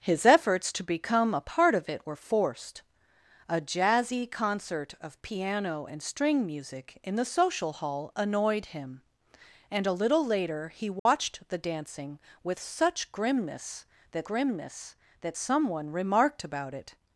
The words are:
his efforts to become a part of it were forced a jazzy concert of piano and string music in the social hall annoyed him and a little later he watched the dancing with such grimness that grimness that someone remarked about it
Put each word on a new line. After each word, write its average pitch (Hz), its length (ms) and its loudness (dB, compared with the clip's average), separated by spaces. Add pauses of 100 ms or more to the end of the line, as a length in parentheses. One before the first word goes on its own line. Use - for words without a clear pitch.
his 165 240 2
efforts 226 480 8
to - 100 -6
become 226 520 0
a - 60 0
part 330 340 4
of 170 120 0
it 156 180 -4
were 151 180 -8
forced - 600 0 (680)
a 170 120 0
jazzy 233 680 2
concert 202 720 -4
of 156 220 -12
piano 190 640 -4
and 151 140 -12
string 285 460 0
music 143 560 -10
in 190 140 -4
the 247 80 0
social 330 480 0
hall 143 420 -6
annoyed 208 520 0
him 131 360 -12 (680)
and 202 160 0
a 180 100 0
little 277 260 2
later 165 440 -2
he - 200 -8
watched - 600 -2
the 180 100 -4
dancing 151 600 -8 (240)
with 180 160 -2
such - 500 -2
grimness 214 760 -2 (260)
that 160 160 -4
grimness 208 760 -4 (260)
that 165 160 -6
someone 180 560 0
remarked 202 500 2
about 139 320 -8
it - 220 -14 (200)